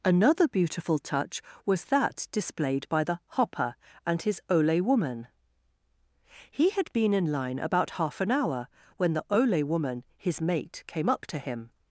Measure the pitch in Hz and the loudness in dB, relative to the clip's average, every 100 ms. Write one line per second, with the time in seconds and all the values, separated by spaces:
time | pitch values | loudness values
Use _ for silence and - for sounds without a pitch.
0 | 190 180 220 320 320 196 175 - - 156 | 4 6 6 6 2 4 0 -2 -2 -2
1 | - 143 - - - - - 190 - 277 | 0 -4 -4 -10 -14 -8 -2 -2 0 0
2 | 220 - - 214 - - 139 135 - 156 | 0 -4 -6 -6 -6 -4 -2 -2 0 -2
3 | 156 175 _ - 240 - 123 - - - | 0 -4 _ -2 -2 0 -4 -6 -20 -8
4 | - 170 214 202 - 170 156 165 202 262 | -4 -2 -2 -4 0 2 4 2 2 0
5 | 147 117 117 _ _ _ _ _ _ _ | 0 -6 -12 _ _ _ _ _ _ _
6 | _ _ _ - - - 339 403 349 233 | _ _ _ -20 -14 0 2 2 -2 0
7 | 214 202 165 147 127 131 - 180 - - | 2 2 2 0 -2 -4 0 0 0 -2
8 | 160 - 185 277 226 127 120 _ - _ | -4 -2 -2 0 0 -4 -8 _ -20 _
9 | 175 156 - 208 262 170 147 165 139 123 | 0 0 0 2 2 2 0 -2 -2 -6
10 | - _ 185 - 160 170 - - - 160 | -12 _ -6 -2 -2 -2 -4 -16 -10 -4
11 | 170 269 - 147 131 117 117 _ _ | -2 -2 -4 -8 -6 -8 -10 _ _